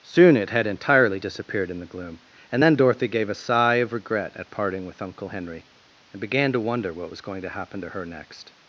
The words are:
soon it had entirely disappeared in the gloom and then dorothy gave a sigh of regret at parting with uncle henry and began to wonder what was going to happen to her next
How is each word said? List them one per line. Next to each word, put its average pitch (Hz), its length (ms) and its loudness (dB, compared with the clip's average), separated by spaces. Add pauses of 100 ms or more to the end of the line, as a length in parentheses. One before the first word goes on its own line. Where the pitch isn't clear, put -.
soon 170 340 8
it 101 140 0
had 113 160 0
entirely 107 540 2
disappeared 95 540 -6
in 87 100 -8
the 85 60 -12
gloom 87 340 -12 (320)
and 127 120 4
then 160 140 6
dorothy 127 320 2
gave 107 220 -2
a 101 40 -4
sigh 120 420 2
of 120 180 0
regret 104 420 -4
at - 140 -12
parting 95 340 -4
with 87 160 -14
uncle 95 300 -10
henry 87 360 -10 (460)
and 98 100 -14
began 131 320 -2
to 123 80 0
wonder 110 320 -4
what 85 180 -10
was 85 100 -16
going 95 220 -10
to 92 60 -8
happen 95 320 -10
to 85 100 -12
her 95 140 -10
next - 500 -16 (140)